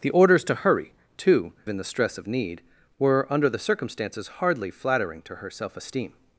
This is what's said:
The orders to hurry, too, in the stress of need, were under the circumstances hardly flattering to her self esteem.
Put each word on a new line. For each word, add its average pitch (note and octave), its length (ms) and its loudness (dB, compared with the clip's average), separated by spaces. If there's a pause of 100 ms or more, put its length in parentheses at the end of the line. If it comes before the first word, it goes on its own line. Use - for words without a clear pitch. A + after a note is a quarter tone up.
The C#3+ 80 -2
orders F3+ 380 6
to C3+ 80 0
hurry, A#2 380 0 (260)
too, A2 340 2 (180)
in G2+ 80 -4
the F#2+ 60 -6
stress - 360 -2
of F2+ 80 -12
need, G2+ 340 -6 (380)
were C3+ 320 2
under C#3+ 180 2
the A2 100 -2
circumstances A2+ 680 -4 (120)
hardly C3 320 -2
flattering G#2 520 -2
to - 120 -14
her F#2+ 140 -12
self - 260 -10
esteem. - 380 -8 (260)